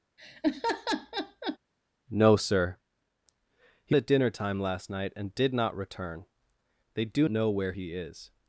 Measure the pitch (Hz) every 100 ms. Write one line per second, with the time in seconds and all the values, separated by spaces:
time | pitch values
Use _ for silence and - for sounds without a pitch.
0 | _ _ - - 311 - - 370 - 403
1 | - 466 - _ 466 311 _ _ _ _
2 | _ 104 110 107 - 98 90 - _ _
3 | _ _ _ _ _ _ _ _ _ 147
4 | 113 135 123 - 101 98 95 92 - 98
5 | 98 - 101 - 135 123 113 95 95 -
6 | 90 82 - _ _ _ _ _ _ -
7 | 113 143 151 107 110 98 95 92 90 90
8 | 80 - - _